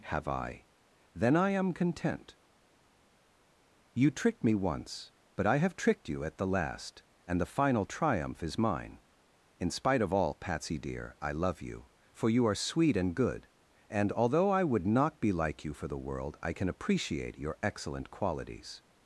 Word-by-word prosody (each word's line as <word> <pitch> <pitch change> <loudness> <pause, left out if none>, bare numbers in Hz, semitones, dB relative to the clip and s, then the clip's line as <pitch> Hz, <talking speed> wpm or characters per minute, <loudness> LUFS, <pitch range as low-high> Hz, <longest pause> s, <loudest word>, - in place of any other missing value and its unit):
Have - - -4
I? 65 -3 -5 0.5
Then 120 +7 +4
I 190 +4 +5
am 190 -2 +1
content. 175 -2 -2 1.6
You 140 +5 +5
tricked 230 +4 0
me 110 -3 +5
once; 95 -11 -4 0.2
but 100 - -1
I 110 +7 +5
have 180 +3 +2
tricked 225 - +1
you 70 -2 -4
at 80 - -6
the 100 - -1
last, 90 -9 -3 0.2
and 90 0 0
the 90 - -2
final 135 -8 +3
triumph 65 -6 -1
is - - -5
mine. - - -1 0.6
"In - - -1
spite - - +2
of - - +1
all, - - +3
Patsy - - -5
dear, - - -9
I 75 0 -3
love 85 +2 -1
you; - - -12 0.2
for 115 -2 +1
you 120 0 +5
are 105 - +3
sweet 165 -3 +3
and 90 -1 +1
good, - - -1 0.4
and 100 -2 +1
although 155 - +4
I 190 -1 +4
would 115 - +1
not 140 +8 +3
be 110 - +2
like 80 -5 -2
you 75 - -5
for 70 - -8
the 70 -2 -7
world 65 +2 -7
I - - -3
can 95 - -2
appreciate 90 - -2
your - - -6
excellent 65 -1 -4
qualities. - - -6
100 Hz, 175 wpm, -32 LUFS, -, 1.6 s, I